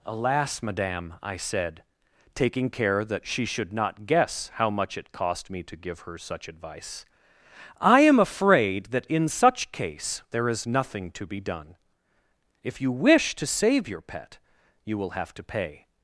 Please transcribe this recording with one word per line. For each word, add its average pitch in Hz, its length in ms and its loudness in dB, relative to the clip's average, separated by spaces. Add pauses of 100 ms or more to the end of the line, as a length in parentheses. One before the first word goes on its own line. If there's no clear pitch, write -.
"Alas, 131 580 0
Madame," 90 580 -4
I 98 160 -6
said, 87 460 -4 (500)
taking 127 360 0
care 101 360 2
that 107 220 -4
she - 200 -4
should 101 280 -6
not 107 320 -2
guess 151 480 0
how 113 160 0
much 101 280 -2
it - 140 -14
cost 87 380 -4
me 92 140 -8
to - 120 -14
give 82 260 -10
her 85 160 -14
such - 300 -10
advice, 80 580 -14 (760)
"I 240 200 8
am 294 180 8
afraid 127 680 4
that 120 200 -2
in 160 200 0
such - 440 2
case - 600 -8
there 117 160 0
is 113 180 -2
nothing 117 460 -2
to - 160 -10
be 98 140 -8
done. 87 340 -8 (880)
If - 160 -8
you 131 120 0
wish 202 440 4
to - 100 -6
save 226 420 0
your 98 140 -8
pet - 360 -14 (480)
you 107 120 -2
will 98 140 -4
have 90 240 -6
to - 80 -14
pay. 85 440 -8 (160)